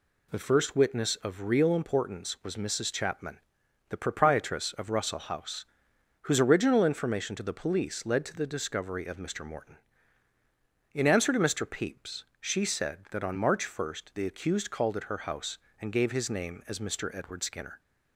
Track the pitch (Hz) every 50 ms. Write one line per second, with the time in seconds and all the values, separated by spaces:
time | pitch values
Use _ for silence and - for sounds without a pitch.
0 | _ _ _ _ _ _ - - - - 131 147 151 - - 135 139 127 - 120
1 | 113 - - - - 107 92 92 98 101 117 135 156 165 170 170 165 - - 135
2 | 123 - 101 87 90 - - _ _ 98 - 107 104 104 - - 113 - - -
3 | 107 95 - - - 78 71 - _ _ _ _ _ _ _ _ _ _ - -
4 | - 131 - - 151 156 147 113 - - 92 78 - - - - 101 98 110 107
5 | - - - 78 - - 87 76 - - - - - _ _ _ _ _ _ _
6 | _ _ _ _ - - 147 127 131 120 156 180 220 269 254 226 190 156 147 -
7 | - 123 110 98 - - 107 - 104 98 92 - - 156 180 190 117 90 - -
8 | - 113 117 139 151 - - - 151 139 147 139 - - - 101 92 95 92 92
9 | 82 85 90 92 92 85 - - 78 78 78 - - - - - _ _ _ _
10 | _ _ _ _ _ _ _ _ _ _ _ _ _ _ _ _ _ _ _ 151
11 | 135 143 165 226 - - 262 240 170 147 - - 110 - - - 117 95 - _
12 | _ - - - - _ _ _ - - - 190 208 - - - - 73 - 92
13 | 98 - - 104 98 92 92 98 104 131 190 220 - - - - 92 78 78 -
14 | _ - _ 101 98 92 - - - 156 185 208 - - - - 120 110 104 104
15 | - - 107 95 - - 76 71 - - - - _ _ _ _ 110 107 98 120
16 | 120 117 120 131 117 - 113 95 87 87 87 95 - - 104 98 110 98 - -
17 | - 92 - 95 90 - 90 90 - - - 87 71 65 - - _ _ _ _
18 | _ _ _